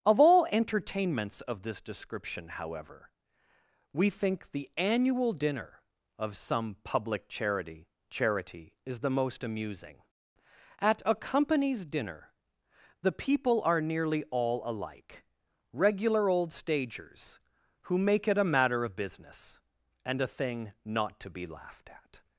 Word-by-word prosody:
Of 215 +4 +6
all 335 +3 +10
entertainments 195 - -1
of 120 -6 -6
this 110 0 -6
description, 85 - -8
however, 80 -2 -10 0.8
we 185 +8 +4
think 190 -2 -2
the 140 0 -6
annual 245 +6 +3
dinner 145 - -4 0.3
of 110 -1 -5
some 110 0 -3
public 110 -6 -2
charity 85 -6 -3 0.2
charity 95 -2 -2
is 125 -3 -8
the 140 - 0
most 130 -1 -1
amusing. 110 -4 -7 0.8
At 215 +2 +3
a 220 - +5
Company's 275 - +1
dinner, 140 - -6 0.7
the 190 +1 +3
people 255 -3 +2
are 165 0 +4
nearly 155 -1 0
all 120 -1 -1
alike 110 -3 -9 0.5
regular 205 - +3
old 175 -3 +2
stagers, 140 -10 -5 0.4
who 180 - 0
make 205 +2 +3
it 205 0 +4
a 200 - +5
matter 130 -7 +4
of 115 -5 -4
business, 100 -1 -9 0.4
and 130 +1 -1
a 130 - +2
thing 120 -7 -5
not 110 0 -2
to 95 - -12
be 90 0 -9
laughed 80 -3 -16
at. - - -23
140 Hz, 130 wpm, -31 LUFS, -, 0.8 s, all